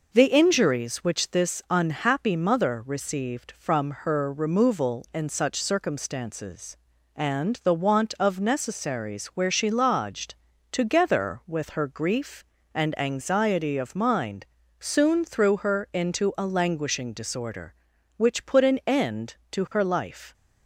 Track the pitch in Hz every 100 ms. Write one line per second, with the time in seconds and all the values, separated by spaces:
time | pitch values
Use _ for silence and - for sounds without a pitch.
0 | _ 220 262 277 349 294 180 123 117 -
1 | 175 165 - 180 175 - _ 180 165 143
2 | 226 269 226 170 170 247 156 117 123 139
3 | - 147 127 120 - - - 151 143 135
4 | - 151 139 139 156 185 247 190 127 120
5 | - 160 151 - 151 - - 196 - 143
6 | - 135 117 - 101 85 - - _ _
7 | _ - 147 139 165 240 185 165 190 214
8 | 220 - 202 190 208 285 - - 151 123
9 | 107 104 - - 185 - 214 226 254 175
10 | 104 - - - _ _ _ - 226 320
11 | 359 131 98 120 - 160 147 - 143 -
12 | 160 240 285 - _ _ _ - 156 -
13 | 139 135 - 190 220 180 156 139 127 180
14 | 240 214 113 101 - _ _ _ - -
15 | 302 339 330 - 202 202 208 196 - 180
16 | 175 175 202 - 190 185 175 160 147 -
17 | 123 107 110 131 117 98 82 _ _ _
18 | _ - 233 - - 269 269 262 - 277
19 | 143 107 233 - _ - 185 214 185 180
20 | 95 - - _ _ _